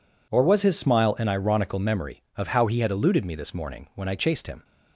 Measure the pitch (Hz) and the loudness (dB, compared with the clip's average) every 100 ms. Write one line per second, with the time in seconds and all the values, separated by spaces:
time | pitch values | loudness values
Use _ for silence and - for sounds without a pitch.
0 | _ _ _ 113 143 202 196 - 131 117 | _ _ _ 2 4 4 4 2 2 4
1 | 110 104 110 98 101 107 98 98 104 107 | 4 2 -2 0 0 0 0 -2 -2 -2
2 | 71 - _ - 98 127 113 117 113 98 | -4 -12 _ -8 -2 0 2 0 -2 0
3 | 147 185 92 78 73 87 76 58 69 - | 2 2 -2 -6 -6 -6 -8 -10 -14 -8
4 | 95 95 160 160 - 64 _ _ _ | -6 -2 -2 -2 -4 -12 _ _ _